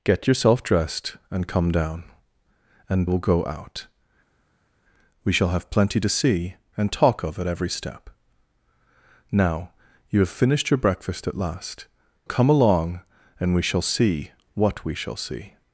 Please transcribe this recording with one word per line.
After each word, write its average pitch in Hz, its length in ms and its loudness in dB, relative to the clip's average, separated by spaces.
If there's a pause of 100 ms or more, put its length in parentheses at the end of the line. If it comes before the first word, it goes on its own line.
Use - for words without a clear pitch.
Get - 240 0
yourself 123 360 4
dressed - 540 -2 (120)
and 92 180 -4
come 87 240 0
down, 82 340 -2 (840)
and 92 180 2
will 90 160 0
go 87 260 2
out; - 400 -12 (1400)
we 98 80 0
shall 92 180 2
have 87 200 -2
plenty 101 320 2
to 104 80 -2
see 90 460 0 (200)
and 104 160 -2
talk - 320 2
of 80 140 -6
at 90 100 -4
every 87 220 -4
step. - 400 -10 (1200)
Now, 87 420 0 (360)
you 101 120 2
have - 200 0
finished 135 300 2
your 139 80 2
breakfast - 480 -2
at - 100 -6
last, - 480 -8 (380)
come - 260 2
along, 90 520 4 (360)
and 90 160 0
we 90 80 2
shall 90 200 -2
see 87 500 -2 (220)
what 101 320 -2
we 78 100 -6
shall - 220 -10
see. - 380 -12 (180)